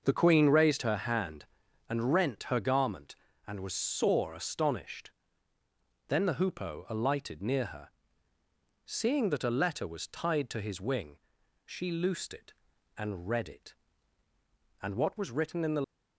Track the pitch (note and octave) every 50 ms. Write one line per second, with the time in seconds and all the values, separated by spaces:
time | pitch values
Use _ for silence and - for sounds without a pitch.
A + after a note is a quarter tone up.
0 | _ - C3 - - E3+ E3 D#3 D3+ C#3+ C#3 D#3 D#3+ D#3 C#3 - - A#2 G#2+ F#2+
1 | - A2 A#2 A2+ G2 D#2+ D2+ D2 - _ _ _ _ _ _ _ _ _ A#2 A#2
2 | A#2 B2+ D3+ F#3 F3+ D3 A2 _ - - B2+ A#2+ F#2+ C3 C3 C#3 C3+ A#2+ F#2 D2
3 | D2 - - _ _ _ _ _ _ - G#2 G2 F#2+ F#2+ - - - - - -
4 | A#3+ G3+ F#3+ C3 F#2+ E2 D#2+ D#2+ - - - - D#3 D3 B2+ F#2 - - - -
5 | - - _ _ _ _ _ _ _ _ _ _ _ _ _ _ _ _ _ _
6 | _ - C3+ D#3+ G3+ F#3 C3+ A2+ F#3 F#3+ - - G2+ E2+ D2+ D#2 F2+ - A2+ A2
7 | A2+ C3 C#3+ C#3+ - - E2 D2+ F#2+ A2 C3+ C3+ A#2+ G2+ D#2 D2 C#2+ - _ _
8 | _ _ _ _ _ _ _ _ _ _ _ _ _ _ _ _ _ - - -
9 | - A3+ G3 - A#3 F#3+ D3+ B2+ - A#2+ A#2 B2+ E3+ F3 - - G#2+ E2 E2 D#2+
10 | - - - - - E3+ E3 D3+ C#3 - - A2+ G2+ G#2+ F#2+ F2+ F#2 A#2 C3+ A2+
11 | E2 D2 C#2+ _ _ _ _ _ _ _ _ _ _ - - - F#3 F3+ E3+ E3
12 | E3+ F#3+ F3+ - - - - - _ - _ _ _ _ _ _ _ _ _ -
13 | G#2+ G#2+ G2 F2 F2 F#2+ A#2 A#2 G#2+ E2 - - _ - - _ _ _ _ _
14 | _ _ _ _ _ _ _ _ _ _ _ _ _ _ _ _ - G2+ G2 G#2+
15 | C#3+ F#3+ - - G3+ D3+ A#2 C#3 D#3+ - - E3+ E3 D#3 D#3 D3 C#3 _ _ _
16 | _ _ _